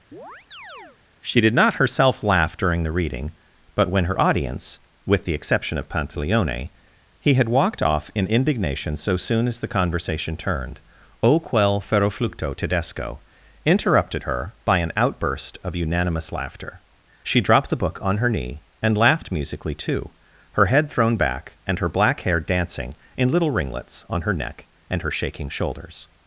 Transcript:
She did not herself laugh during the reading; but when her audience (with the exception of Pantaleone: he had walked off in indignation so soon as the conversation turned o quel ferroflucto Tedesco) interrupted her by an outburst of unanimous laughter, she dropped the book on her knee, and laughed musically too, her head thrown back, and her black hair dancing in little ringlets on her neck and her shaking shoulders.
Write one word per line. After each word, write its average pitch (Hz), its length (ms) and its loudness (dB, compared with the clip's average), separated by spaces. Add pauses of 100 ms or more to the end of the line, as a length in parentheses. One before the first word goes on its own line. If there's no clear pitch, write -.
(1200)
She - 180 2
did 110 140 4
not 202 200 4
herself - 500 2
laugh 87 320 4
during 85 260 0
the 80 100 -2
reading; 78 380 -2 (460)
but 98 120 4
when 90 180 2
her 92 140 0
audience 92 600 0 (260)
(with 95 180 4
the 80 100 0
exception 85 440 -2
of - 100 -6
Pantaleone: 73 800 -2 (500)
he 143 140 4
had 123 140 4
walked 151 320 2
off 78 320 0
in 95 140 0
indignation 107 720 0
so 92 200 0
soon 113 300 0
as 117 140 -4
the - 140 -8
conversation 85 640 -2
turned 71 440 -6 (420)
o 135 160 6
quel 101 420 2
ferroflucto 101 760 -2
Tedesco) 80 640 -4 (440)
interrupted 151 600 2
her 69 300 -4 (100)
by 95 140 4
an 82 180 0
outburst 104 680 -2
of 87 140 -6
unanimous 85 560 0
laughter, - 500 -10 (400)
she - 180 2
dropped 113 300 4
the 151 60 0
book 85 260 -2
on 98 140 2
her 120 120 0
knee, 71 360 -4 (180)
and 110 160 2
laughed 131 320 4
musically 76 460 -2
too, - 340 -4 (440)
her 98 120 4
head 143 240 2
thrown 117 260 2
back, 64 380 -2 (140)
and 90 100 0
her 90 100 0
black 104 340 2
hair 85 180 2
dancing 82 560 -2 (200)
in 127 140 2
little 160 220 2
ringlets 67 580 -4
on 87 120 -2
her 104 100 0
neck 64 340 -6 (240)
and 87 120 -2
her 78 80 -2
shaking - 380 -6
shoulders. - 600 -6 (180)